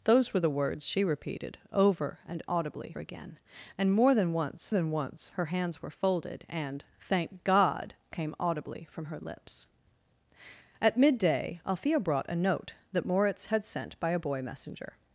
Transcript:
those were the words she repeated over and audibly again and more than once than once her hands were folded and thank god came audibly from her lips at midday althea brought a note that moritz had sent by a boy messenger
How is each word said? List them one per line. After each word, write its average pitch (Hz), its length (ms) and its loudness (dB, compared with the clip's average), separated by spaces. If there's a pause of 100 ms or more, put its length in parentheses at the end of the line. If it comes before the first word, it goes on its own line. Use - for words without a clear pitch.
those 247 300 4
were 196 60 2
the 165 100 4
words 143 360 -2
she - 180 0
repeated - 540 -4 (140)
over 190 560 2
and 170 200 -8
audibly 156 480 -4
again - 440 -12 (380)
and 196 160 4
more 247 220 6
than 180 180 4
once - 380 -4
than 165 180 2
once 156 440 -4
her 175 120 -2
hands 175 360 -4
were 156 80 -8
folded - 580 -2
and 143 360 -6 (160)
thank 180 440 -2
god 190 500 4 (180)
came 156 260 -4
audibly 165 520 -4
from 160 160 -8
her 151 120 -8
lips - 480 -12 (1160)
at 220 160 4
midday 190 680 4
althea 277 340 0
brought 151 280 0
a 175 80 -2
note 175 380 0 (180)
that 180 140 0
moritz 196 400 0
had 220 180 -2
sent - 360 -8
by 165 120 0
a 175 80 0
boy 139 220 -2
messenger - 560 -10 (160)